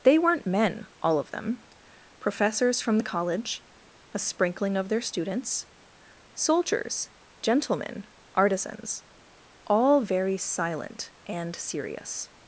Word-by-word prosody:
They 265 Hz, +4 st, +9 dB
weren't 340 Hz, -, +4 dB
men, 195 Hz, +1 st, +1 dB
all 160 Hz, -2 st, +4 dB
of -, -, -6 dB
them, 230 Hz, +3 st, -5 dB, 0.6 s
professors 230 Hz, +4 st, +2 dB
from 220 Hz, -2 st, +3 dB
the 220 Hz, -, +4 dB
college, 175 Hz, +4 st, -2 dB, 0.5 s
a -, -, -3 dB
sprinkling 195 Hz, +2 st, 0 dB
of 190 Hz, 0 st, -1 dB
their 220 Hz, +1 st, +1 dB
students, 195 Hz, +1 st, -2 dB, 0.7 s
soldiers, 335 Hz, +3 st, +2 dB, 0.3 s
gentlemen, 230 Hz, -3 st, 0 dB, 0.3 s
artisans, 195 Hz, 0 st, +1 dB, 0.6 s
all 260 Hz, +7 st, +6 dB
very 190 Hz, -3 st, +1 dB
silent 170 Hz, -3 st, -3 dB, 0.2 s
and 170 Hz, 0 st, -5 dB
serious. -, -, -5 dB
205 Hz, 110 wpm, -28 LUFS, 185-245 Hz, 0.7 s, They